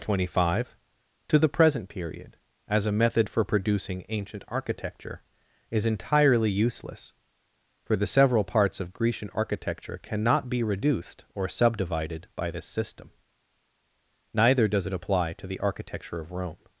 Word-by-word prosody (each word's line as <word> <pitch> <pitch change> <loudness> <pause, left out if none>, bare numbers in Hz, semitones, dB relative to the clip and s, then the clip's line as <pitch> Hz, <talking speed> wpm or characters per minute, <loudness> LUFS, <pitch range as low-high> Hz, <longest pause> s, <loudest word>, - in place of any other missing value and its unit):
Twenty 95 -3 0
five, 85 0 0 0.5
to 150 - +6
the 155 0 +4
present 145 - +4
period, 85 -5 -9 0.3
as 105 0 +1
a 105 0 +1
method 115 -1 +3
for 110 - +1
producing 100 -2 -1
ancient 105 -2 -5
architecture, - - -6 0.5
is 110 -1 0
entirely 115 +2 +4
useless, 110 +5 -2 0.7
for - - +2
the 100 +1 0
several 130 -5 +5
parts 100 -2 +2
of 90 -2 -6
Grecian 115 -2 -1
architecture - - -4
cannot 115 +4 +1
be 125 -1 0
reduced 110 - -1
or 95 -1 -2
subdivided 85 -8 0
by - - -3
this - - -8
system; - - -6 1.2
neither 115 +1 +5
does 100 -2 0
it 95 - -4
apply 85 -1 0
to - - -13
the 95 0 -6
architecture 100 -3 -4
of 80 +2 -11
Rome. 90 -3 -6
105 Hz, 145 wpm, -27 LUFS, 95-115 Hz, 1.2 s, to